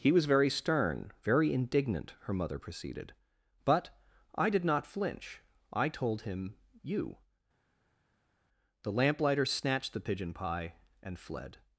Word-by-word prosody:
"He - - +9
was 175 -3 +6
very 140 0 +6
stern, 145 +3 +1
very 145 +8 +4
indignant," 130 -2 0
her 100 - -5
mother 90 -4 -2
proceeded; - - -10 0.5
"but - - +4 0.4
I 215 - +3
did 195 -4 +2
not 150 -3 +2
flinch. 200 -3 -5 0.3
I 150 - +2
told 115 -8 -3
him 95 -1 -7 0.2
you," - - -4 1.6
The 105 - -4
lamplighter 140 +3 +4
snatched 135 0 +1
the - - -6
pigeon 95 -5 -4
pie 85 -2 -5 0.3
and 90 -2 -9
fled. - - -11
130 Hz, 130 wpm, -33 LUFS, 100-145 Hz, 1.6 s, He